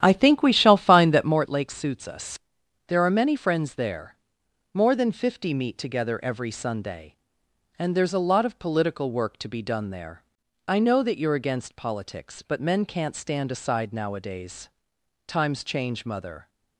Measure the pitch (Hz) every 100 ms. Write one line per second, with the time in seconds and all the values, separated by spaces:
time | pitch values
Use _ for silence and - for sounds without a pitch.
0 | 180 190 269 294 277 226 226 202 - 180
1 | 165 151 151 156 143 143 139 - 151 123
2 | - 71 - - _ _ _ _ _ 175
3 | 180 202 269 294 196 170 147 - 117 82
4 | 78 _ _ _ _ _ _ 190 226 254
5 | 240 - 247 - 180 135 123 - 131 123
6 | 117 113 127 117 120 - 123 113 101 85
7 | 78 _ _ _ _ _ _ _ 175 180
8 | 185 190 180 190 233 - 175 156 165 -
9 | 135 120 110 _ 110 117 107 113 101 95
10 | 82 85 _ _ _ _ - 196 233 254
11 | 220 165 156 147 135 127 - - 120 104
12 | 98 90 - - - 151 151 190 202 180
13 | 151 - - 143 135 127 - 117 110 110
14 | 104 101 98 92 90 - - _ _ _
15 | _ _ - 170 151 135 - 147 127 117
16 | 117 101 90 76 _ _ _